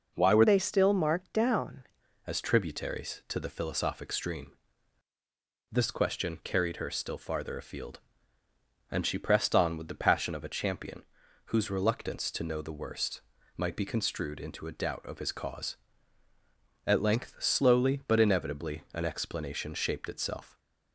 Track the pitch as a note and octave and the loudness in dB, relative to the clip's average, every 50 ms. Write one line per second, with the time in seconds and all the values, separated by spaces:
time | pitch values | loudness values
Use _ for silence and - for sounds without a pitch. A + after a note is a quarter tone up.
0 | _ _ _ E2 F2 F#2+ G#2 A2 A2 D3+ G3+ F#3+ - - - G3 F#3+ G3 G#3 F#3+ | _ _ _ 4 6 8 10 10 8 8 8 4 2 2 2 4 4 6 4 4
1 | E3+ D3+ D#3+ F#3 _ _ - G#3+ A3+ B3+ A#3 D#3 B2 A#2 C3 C3+ - _ _ _ | 2 2 0 0 _ _ 0 0 2 2 2 0 -2 -4 -10 -16 -18 _ _ _
2 | _ _ _ _ _ - E2+ - - - - A2+ - D#2+ D2 - - D2 C#2+ - | _ _ _ _ _ -6 -6 -4 0 2 2 2 2 0 -6 -4 -6 -4 -6 -6
3 | D#2+ - - - _ _ - - D2+ D2+ - - E2 D2+ D2+ - - D2+ D2 - | -8 -10 -12 -14 _ _ -6 -6 -6 -6 -4 -4 -4 -4 -2 -2 -2 -2 -4 -4
4 | D2 - - - - F2 E2 D2 C#2 - - _ _ _ _ _ _ _ _ _ | -8 -6 -6 -4 -4 -4 -6 -6 -8 -12 -16 _ _ _ _ _ _ _ _ _
5 | _ _ _ _ _ _ _ _ _ _ _ _ _ _ G#2+ B2 A#2 - - - | _ _ _ _ _ _ _ _ _ _ _ _ _ _ 0 0 0 0 0 0
6 | F#2+ F2 - - - E2+ E2 - _ - - F#2+ F2 E2+ E2 - E2 D2 - - | 0 0 0 -4 -4 -4 -4 -6 _ -2 0 2 2 0 -2 -4 -6 -6 -4 -6
7 | - - D#2 C#2+ - - D#2+ D2+ C#2+ D2 C#2 C2+ - - - C#2 B1 B1 C#2+ - | -6 -6 -8 -8 -4 -4 -4 -4 -2 -4 -6 -8 -8 -8 -10 -8 -8 -10 -12 -16
8 | _ _ _ _ _ _ _ _ _ _ _ _ _ _ _ _ _ _ - F#2 | _ _ _ _ _ _ _ _ _ _ _ _ _ _ _ _ _ _ -2 -2
9 | - - - F#2+ - - G#2 G#2+ - - - G2+ F2 E2 E2+ D#2 D#2+ E2 E2 - | -2 -2 -4 -4 2 2 2 2 4 4 4 4 4 4 0 -4 -6 -8 -8 2
10 | - F#2+ E2+ - - - E2 D2+ D2+ - - - - G2 F#2 - - - - - | 4 4 4 4 0 -4 -4 -6 -6 -6 -6 -2 -2 -2 -2 -4 -8 -12 -12 -12
11 | - _ _ _ _ _ _ _ _ - - A2+ G#2 - G2 F#2+ F#2+ A2 A2 - | -16 _ _ _ _ _ _ _ _ 0 0 0 0 0 -2 0 2 0 0 0
12 | - - - - - - - - E2+ D#2+ D#2+ D#2 D2 D2+ D#2 D2 D2 - - - | -6 -6 -6 -4 -6 -8 -4 -4 -4 -4 -4 -4 -4 -6 -8 -8 -8 -8 -6 -6
13 | - - - - _ _ _ _ _ _ _ - F2+ F2+ E2+ - G2 - - A2+ | -6 -6 -6 -12 _ _ _ _ _ _ _ -2 -2 -2 0 -2 -4 -2 -2 -2
14 | - - - - F2 D2 D2+ D2 D2+ D#2 - - D#2+ D#2+ D#2 - F2+ D#2+ C2+ - | -2 -2 -4 -4 -4 -4 -4 -6 -8 -8 -8 -8 -10 -10 -6 -2 -2 -2 -2 -4
15 | - - D#2+ - - - - - - C#2+ C2+ C#2 - - - _ _ _ _ _ | -8 -10 -8 -6 -6 -8 -6 -6 -6 -6 -6 -6 -10 -10 -10 _ _ _ _ _
16 | _ _ _ _ _ _ _ _ _ _ _ _ _ _ _ _ _ F#2 G#2 D#2+ | _ _ _ _ _ _ _ _ _ _ _ _ _ _ _ _ _ 2 2 4
17 | F2 G#2+ G#2+ B2 - - - - - - - - C#3 B2+ B2 B2 B2 C3+ C#3+ C#3 | 4 2 2 0 -2 -8 -12 -6 -4 -2 0 4 6 6 6 6 6 2 0 0
18 | - - - A2+ A2 G#2 F#2+ F2+ D#2 C#2+ D2+ C#2+ C#2+ D#2+ D2+ D2+ - _ - E2 | 0 2 4 6 6 6 6 2 2 -2 -6 -4 -4 -4 -4 -6 -8 _ -4 -2
19 | E2+ E2 - - - - - E2 D2+ C#2+ D2 - - D#2+ D2+ - - - D2+ - | -2 -2 -2 -4 -8 -6 -4 -6 -4 -4 -6 -6 -6 -6 -4 -4 -2 -2 -2 -4
20 | - - - - - - - - - - - _ _ _ _ _ _ _ | -4 -10 -6 -6 -6 -6 -6 -8 -10 -16 -20 _ _ _ _ _ _ _